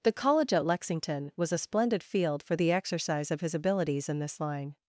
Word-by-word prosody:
The 225 - +6
college 280 +4 +3
at 165 -5 +4
Lexington 160 -4 -2
was 170 -1 -1
a 175 - +1
splendid 215 0 +1
field 160 -7 0
for 170 - -2
the 170 0 +3
exercise 165 -4 0
of 155 - -2
his 165 -1 -3
abilities 165 -5 0
in 150 -1 -2
this 150 0 -6
line. 145 -2 -5
165 Hz, 205 wpm, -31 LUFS, 150-185 Hz, -, The